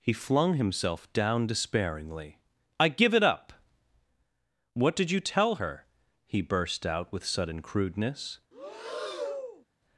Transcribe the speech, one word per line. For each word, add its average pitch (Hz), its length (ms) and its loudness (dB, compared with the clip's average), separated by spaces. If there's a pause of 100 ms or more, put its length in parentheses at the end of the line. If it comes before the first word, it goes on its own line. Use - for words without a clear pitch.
He 117 120 2
flung 156 420 2
himself 95 580 -2
down 113 320 2
despairingly. 80 920 -4 (400)
I 165 100 6
give 220 240 4
it 226 80 6
up! 165 320 2 (1200)
What 131 220 4
did 175 160 0
you 190 80 2
tell 208 380 0
her?' 87 320 -6 (400)
he 101 140 0
burst 90 460 -2
out 82 240 -4
with - 160 -8
sudden 80 360 -4
crudeness. 104 760 -4 (1600)